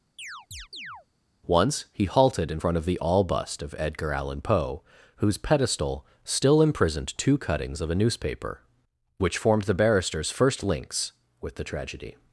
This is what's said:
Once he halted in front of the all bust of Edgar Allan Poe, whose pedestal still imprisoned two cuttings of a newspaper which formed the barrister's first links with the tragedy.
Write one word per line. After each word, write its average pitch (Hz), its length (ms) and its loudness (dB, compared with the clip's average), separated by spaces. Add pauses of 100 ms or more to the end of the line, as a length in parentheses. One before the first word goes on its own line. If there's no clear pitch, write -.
(1500)
Once 113 460 4
he 101 140 0
halted 123 440 2
in 80 100 -4
front 85 220 0
of 80 80 -2
the 90 140 0
all 92 240 2
bust 80 400 -4
of 73 140 -10
Edgar 76 360 -4
Allan 69 280 -4
Poe, 73 420 0 (340)
whose 104 200 2
pedestal 85 680 0 (200)
still 151 360 4
imprisoned 82 560 2
two 139 200 2
cuttings 69 440 -4
of 80 80 -2
a 82 60 0
newspaper 90 680 -2 (580)
which 90 180 0
formed 107 260 4
the 95 120 0
barrister's 95 560 2
first - 320 0
links - 480 -4 (300)
with 82 140 -10
the 87 80 -8
tragedy. - 520 -10 (180)